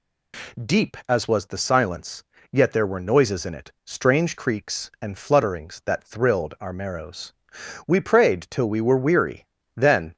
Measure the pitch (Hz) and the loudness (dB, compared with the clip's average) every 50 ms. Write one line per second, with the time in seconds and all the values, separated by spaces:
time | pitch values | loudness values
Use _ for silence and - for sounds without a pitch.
0 | _ _ _ _ _ _ - - - - - - 117 104 156 220 202 - - - | _ _ _ _ _ _ -18 -18 -18 -16 -14 -12 -4 0 2 2 2 0 -6 -16
1 | - - 123 117 - - 113 104 - _ - - - - 131 127 123 92 87 80 | -2 0 0 0 2 0 0 0 0 _ -8 -8 -2 2 2 2 2 0 -4 -8
2 | - - - - _ _ _ _ _ _ - 127 131 110 - 113 107 95 95 92 | -12 -16 -18 -18 _ _ _ _ _ _ 2 2 2 4 4 0 0 0 -2 -6
3 | 90 95 117 143 135 101 101 87 - 92 80 67 - - _ _ _ - - - | -2 2 4 4 4 4 0 -4 -4 -8 -10 -10 -14 -18 _ _ _ -18 -14 2
4 | - 127 131 151 170 160 - - - 131 110 104 _ - - - - - _ _ | 2 4 4 4 0 -2 -4 -4 -4 -4 -4 -4 _ -10 -10 -10 -10 -14 _ _
5 | 123 101 95 - - - 147 143 120 101 90 82 78 87 - - _ - 95 - | -10 -10 -10 -12 0 4 4 4 4 2 -4 -6 -10 -14 -20 -10 _ -4 -4 -4
6 | _ _ - 104 123 127 107 92 78 76 - _ 104 95 90 90 98 98 90 82 | _ _ -4 0 0 2 2 0 -2 -6 -10 _ -10 -10 -8 -8 -8 -8 -8 -8
7 | 80 80 - - - - _ _ _ _ - - - - - - - - 170 190 | -10 -12 -14 -16 -16 -18 _ _ _ _ -20 -18 -16 -16 -16 -14 -2 0 0 0
8 | - - - 233 233 143 95 87 - _ - - 123 107 107 110 113 120 131 131 | 2 4 4 4 6 4 2 -2 -6 _ -2 -2 -2 0 0 0 2 2 2 2
9 | 127 147 175 160 98 71 60 - _ _ _ _ _ _ _ 113 123 147 135 95 | 2 2 2 2 2 0 -4 -12 _ _ _ _ _ _ _ 2 4 4 4 2
10 | 82 82 87 | 0 -6 -12